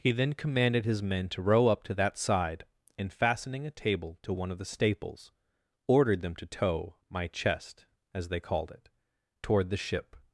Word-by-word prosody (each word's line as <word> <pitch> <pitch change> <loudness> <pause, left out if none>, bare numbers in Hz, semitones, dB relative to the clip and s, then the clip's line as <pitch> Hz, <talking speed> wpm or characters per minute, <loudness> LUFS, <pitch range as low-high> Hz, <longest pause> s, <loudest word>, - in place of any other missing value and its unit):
He 125 - +5
then 130 +4 +1
commanded 125 -5 +2
his 110 -2 0
men 95 -1 -2
to 95 +1 -5
row 110 +5 +7
up 105 -3 +3
to - - -5
that 100 +1 +1
side, 85 -4 0 0.3
and 95 -2 -6
fastening 130 +5 0
a - - -8
table 85 - -2
to 95 - -3
one 90 0 -3
of 90 - -7
the 95 - -8
staples, 105 +2 -2 0.6
ordered 120 -9 +6
them 85 -2 -5
to - - -11
tow - - -2
my 90 -2 -4
chest, - - -3 0.3
as 90 -2 -6
they 85 -1 -2
called - - -3
it, - - -22 0.5
toward 100 -4 +3
the 100 - -2
ship. 85 - -4
100 Hz, 190 wpm, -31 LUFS, 90-120 Hz, 0.6 s, row